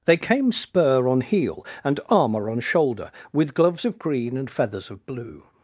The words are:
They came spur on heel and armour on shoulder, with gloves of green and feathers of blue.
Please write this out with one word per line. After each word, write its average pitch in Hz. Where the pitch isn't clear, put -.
They 170
came 254
spur 131
on 127
heel 127
and 143
armour 110
on 117
shoulder, 123
with 147
gloves 170
of 240
green 127
and 131
feathers 104
of 98
blue. 117